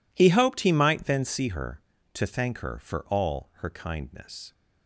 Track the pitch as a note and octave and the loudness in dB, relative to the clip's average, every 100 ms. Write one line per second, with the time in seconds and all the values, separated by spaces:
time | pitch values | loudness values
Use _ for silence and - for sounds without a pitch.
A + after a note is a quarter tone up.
0 | _ - F3+ F#3+ B3+ - G3 D#3 D3 D#3 | _ 6 6 8 2 2 2 4 2 2
1 | - C#3 C3 - B2+ D#2+ B1+ A#1 _ _ | -2 -2 -2 -4 -4 -4 -8 -10 _ _
2 | _ - G2 - B2 A2+ C2 A#1 - E2 | _ -6 -6 -4 -6 -6 -10 -10 -8 -10
3 | - G2+ F2 C#2 - _ F2 - F2 D#2+ | -2 -2 -2 -4 -10 _ -12 -10 -8 -8
4 | C2+ B1 A1 - - _ _ _ | -8 -14 -18 -18 -18 _ _ _